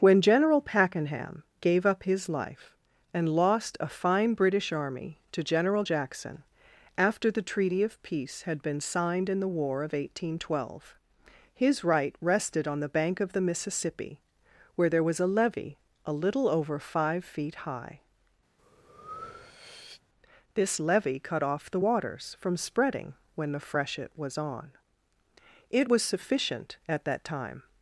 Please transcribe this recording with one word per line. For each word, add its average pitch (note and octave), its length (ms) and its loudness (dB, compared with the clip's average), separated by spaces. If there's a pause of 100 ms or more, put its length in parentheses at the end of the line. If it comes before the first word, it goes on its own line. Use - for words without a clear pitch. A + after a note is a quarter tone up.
When F#3+ 180 10
General C#4+ 420 6
Pakenham F3 800 0 (180)
gave F3 240 2
up G3 160 2
his F#3 260 -2
life - 480 -6 (380)
and E3+ 160 0
lost F#3 500 2
a D3+ 80 -2
fine G3 460 2
British G3 380 2
army C#3+ 480 -6 (120)
to D#3+ 120 -4
General F3+ 400 0
Jackson D3 600 -6 (520)
after G#3+ 340 2
the G#3+ 120 -2
treaty F#3+ 420 0
of - 180 -6
peace - 420 -6
had D#3 180 -4
been D3 180 -2
signed F3 480 0
in F#3+ 120 0
the F#3+ 80 -2
War D3 360 -2
of D#3 100 -4
eighteen D#3+ 440 -4
twelve, C#3 580 -6 (580)
his C4 300 2
right D#3+ 380 2
rested E3+ 440 0
on D3 140 -2
the D3 80 -2
bank D#3+ 320 0
of F#3+ 140 -2
the F#3+ 80 0
Mississippi - 800 -4 (520)
where F3 140 4
there E3 160 4
was E3 160 0
a F#3 80 2
levee G#3 480 0 (300)
a D3+ 80 -2
little G#3 340 0
over D3+ 320 0
five E3 420 -2
feet D3+ 340 -8 (120)
high. B2+ 320 -10 (2500)
This F#3+ 240 0
levee D#3 400 2
cut D#3 240 -4
off C#3 260 -2
the F#3 120 -2
waters G3 600 -2
from F3+ 180 -2
spreading - 580 -2 (200)
when D3 180 -4
the C#3+ 120 -8
freshet C#3+ 500 -4
was C#3+ 220 -8
on. D3 320 -6 (1000)
It B3+ 180 2
was A#3+ 160 4
sufficient - 760 -2 (100)
at D3+ 160 -2
that C3+ 180 -2
time. C3+ 400 -8 (200)